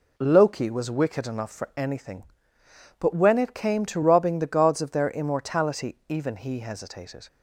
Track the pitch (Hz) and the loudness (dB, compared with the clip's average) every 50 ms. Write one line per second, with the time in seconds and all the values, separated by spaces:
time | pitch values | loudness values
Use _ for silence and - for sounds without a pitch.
0 | _ _ _ _ 131 139 156 180 208 208 - - 127 110 110 123 120 120 120 131 | _ _ _ _ 2 6 8 8 8 6 4 -4 -4 -4 -4 -6 -6 -6 -2 -2
1 | 160 160 - 147 120 123 113 110 110 110 - - - _ _ 143 135 135 139 131 | -2 -2 -2 -6 -6 -6 -6 -6 -8 -8 -8 -10 -10 _ _ -8 -6 -6 -6 -8
2 | _ - 95 92 95 - _ _ _ _ _ _ _ _ _ - - _ _ _ | _ -14 -14 -14 -16 -20 _ _ _ _ _ _ _ _ _ -20 -20 _ _ _
3 | - 170 - 165 180 202 220 247 254 - _ - - 214 214 214 208 - - 170 | -2 -2 2 4 4 4 4 4 0 -4 _ -6 -4 -2 -2 -2 -4 -4 -4 0
4 | 156 160 165 180 175 175 170 165 156 139 - 156 156 160 151 - 156 139 - 151 | 4 6 6 6 4 2 -2 -2 -4 -2 2 4 4 4 4 0 -6 -4 -2 -2
5 | 143 143 - 151 151 147 143 135 _ - - 165 156 151 143 - - 120 - _ | -2 -2 -2 -4 -4 -2 -4 -4 _ -4 -4 -2 -2 -2 -4 -6 -8 -10 -10 _
6 | _ - 156 156 143 135 113 101 - 131 131 123 113 113 107 101 - - - 95 | _ -6 -6 -6 -4 -6 -8 -8 -8 -8 -8 -8 -8 -10 -10 -12 -12 -16 -16 -16
7 | 90 - - 80 - - _ _ | -16 -16 -18 -20 -20 -20 _ _